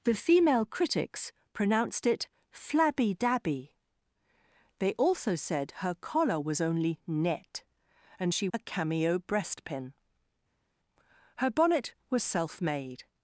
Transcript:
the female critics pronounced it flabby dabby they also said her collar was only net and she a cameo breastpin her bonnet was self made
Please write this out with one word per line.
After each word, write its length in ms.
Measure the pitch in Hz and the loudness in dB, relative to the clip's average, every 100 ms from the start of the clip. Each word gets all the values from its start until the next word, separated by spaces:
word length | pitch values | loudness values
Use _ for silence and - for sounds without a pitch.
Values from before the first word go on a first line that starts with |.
the 120 | - | 0
female 500 | 220 - 349 330 247 | 0 4 6 6 4
critics 640 | 220 - 330 180 - - - _ _ | 0 -2 0 0 -2 -8 -14 _ _
pronounced 540 | - 202 220 247 - 240 | -2 2 2 0 -2 -2
it 200 | 233 - _ _ | -2 -4 _ _
flabby 640 | - - 302 320 285 226 | -20 -2 2 2 2 0
dabby 640 | 180 240 247 170 139 135 _ _ _ _ _ _ _ _ _ _ _ | 2 0 0 -2 -4 -6 _ _ _ _ _ _ _ _ _ _ _
they 140 | 190 | -2
also 420 | - 311 370 - | 2 2 2 0
said 380 | 170 - 151 139 - | -2 -2 -4 -4 -4
her 120 | 185 | -6
collar 480 | 175 - 311 311 160 | -6 -4 0 2 0
was 180 | 147 151 | -2 0
only 400 | 165 165 165 165 | 0 2 0 -2
net 560 | - 156 170 160 - - _ _ _ _ _ - | -4 0 0 -2 -6 -18 _ _ _ _ _ -4
and 140 | 180 | -2
she 160 | - 190 | -2 -4
a 60 | 220 | -6
cameo 600 | - - 156 160 160 180 | -6 -4 -2 0 0 0
breastpin 760 | - 208 - - - 139 131 - _ _ _ _ _ _ _ _ _ _ _ _ _ - | -2 -4 -4 -12 -10 -10 -10 -18 _ _ _ _ _ _ _ _ _ _ _ _ _ -4
her 160 | 254 | 0
bonnet 420 | 262 339 330 - _ _ | 2 4 2 -2 _ _
was 140 | 247 | -4
self 360 | - 185 165 - | -2 -2 -2 -2
made 440 | 165 147 131 127 - _ | -2 -2 -6 -14 -18 _